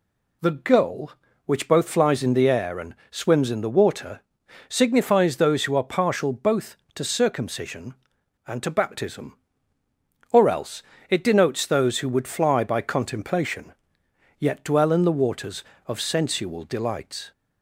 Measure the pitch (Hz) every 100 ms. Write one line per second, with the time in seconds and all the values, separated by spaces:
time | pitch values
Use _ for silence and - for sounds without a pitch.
0 | _ _ _ _ 170 143 - 247 87 92
1 | 151 _ _ _ - 139 - 160 165 175
2 | 151 139 127 123 131 123 87 90 85 -
3 | _ - - 160 127 117 110 139 202 -
4 | 90 101 _ _ _ - - - 247 247
5 | - 196 180 131 156 151 - 139 131 -
6 | 180 139 143 123 214 214 - - _ -
7 | 139 - 240 - 104 - - - 95 -
8 | _ _ _ _ - 120 165 160 180 -
9 | 92 - - _ _ _ _ _ _ _
10 | _ _ _ 233 180 80 - - _ -
11 | _ 180 233 208 170 127 - 143 127 -
12 | 135 127 127 - 160 131 110 117 - 139
13 | 117 113 - 180 151 - - _ _ _
14 | _ _ _ _ 143 139 - 147 156 165
15 | 175 151 127 110 - 98 - _ - 113
16 | - 160 147 - 95 82 80 110 117 101
17 | - - - _ _ _